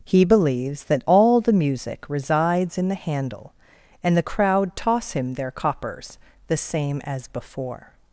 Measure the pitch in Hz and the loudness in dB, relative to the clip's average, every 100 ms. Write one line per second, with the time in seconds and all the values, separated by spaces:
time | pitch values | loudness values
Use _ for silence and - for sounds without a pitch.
0 | - 185 180 214 156 123 131 143 - 143 | 4 4 6 4 4 0 -4 -8 -2 -2
1 | - 185 226 240 226 202 147 127 - - | 4 6 6 4 4 2 2 -2 -6 -12
2 | - 143 131 156 165 175 185 - 185 190 | -6 -6 0 0 2 0 -2 -2 -4 -4
3 | - 143 131 - - _ _ _ _ _ | -4 -4 -6 -10 -18 _ _ _ _ _
4 | 175 170 - - 196 190 190 - 226 233 | 0 2 0 0 2 2 0 -2 -2 -2
5 | - 143 127 131 131 - 156 - 120 - | -2 -6 -4 -6 -8 -4 -4 -4 -8 -10
6 | - - - _ - 160 - 160 143 143 | -18 -20 -20 _ -4 -4 -2 -4 -4 -6
7 | - 135 - - - - 127 117 - _ | -6 -10 -8 -12 -12 -10 -10 -10 -18 _
8 | _ | _